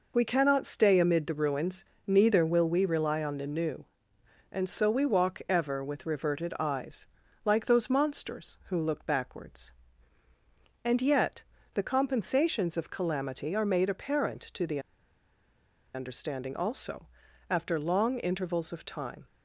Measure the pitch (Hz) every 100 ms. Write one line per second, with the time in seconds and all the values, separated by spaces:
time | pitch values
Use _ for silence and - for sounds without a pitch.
0 | _ 240 240 262 277 277 - - 208 185
1 | 175 170 156 147 147 143 175 185 - _
2 | - 190 220 196 160 170 165 170 190 165
3 | 156 156 151 143 143 151 165 - - _
4 | _ _ _ _ _ 190 185 - 214 233
5 | 285 190 185 - - 180 143 135 135 143
6 | 160 151 156 143 170 - 151 135 - -
7 | - _ _ _ 208 214 - 240 - 262
8 | 294 294 - - - - - 180 156 151
9 | - 139 127 - - - - - - _
10 | _ _ _ _ _ _ _ _ 240 247
11 | 262 285 165 - - - _ - 190 262
12 | 277 254 - 262 320 - 175 165 - -
13 | 175 147 135 131 147 202 208 180 185 196
14 | - 294 185 123 - - 165 143 - _
15 | _ _ _ _ _ _ _ _ _ 131
16 | 127 - 160 135 131 - 185 262 - -
17 | - - - _ _ 175 - 160 156 185
18 | 226 262 180 185 180 170 160 165 - -
19 | 127 127 - _